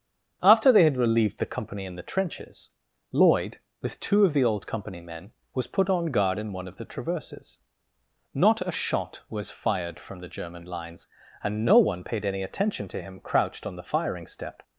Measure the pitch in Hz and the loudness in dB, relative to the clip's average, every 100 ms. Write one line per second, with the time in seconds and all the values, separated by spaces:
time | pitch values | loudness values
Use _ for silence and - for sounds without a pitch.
0 | _ _ _ _ 185 226 277 220 160 131 | _ _ _ _ 6 8 8 6 6 4
1 | 117 113 107 - - - 107 104 95 87 | 2 4 2 0 -4 -4 -6 -6 -6 -8
2 | - - 190 - - - - _ _ _ | -4 -2 -2 -4 -10 -10 -10 _ _ _
3 | _ 135 180 104 95 - _ _ 123 - | _ 4 6 6 -2 -10 _ _ -8 -6
4 | - 208 190 143 120 107 - 107 101 90 | 0 4 4 4 2 0 -4 -6 -6 -10
5 | 85 82 101 _ _ 131 - - 190 180 | -10 -10 -12 _ _ -4 -2 0 2 0
6 | 170 113 95 95 107 95 92 - 113 - | 2 2 2 0 -4 -6 -8 -10 -10 -6
7 | 127 175 - - - - _ _ _ _ | -4 -4 -6 -12 -14 -16 _ _ _ _
8 | _ _ _ 135 190 220 - - - 113 | _ _ _ 2 4 4 -2 -4 -2 -2
9 | 90 - _ 107 101 - 117 98 87 82 | -4 -12 _ -6 -6 -4 -2 0 -4 -8
10 | - 90 87 - 85 85 85 87 85 85 | -12 -12 -10 -8 -8 -8 -8 -8 -8 -10
11 | - _ - - 104 107 117 233 139 90 | -12 _ -20 -6 -4 0 4 6 4 0
12 | - 110 98 98 95 - 214 - 107 101 | -4 -2 -2 -2 -6 -2 -2 -2 -6 -6
13 | 90 92 - 131 95 - 101 90 - 156 | -8 -12 0 0 0 -4 -8 -8 -4 -2
14 | 160 90 85 - 80 - _ | -2 -4 -6 -8 -8 -10 _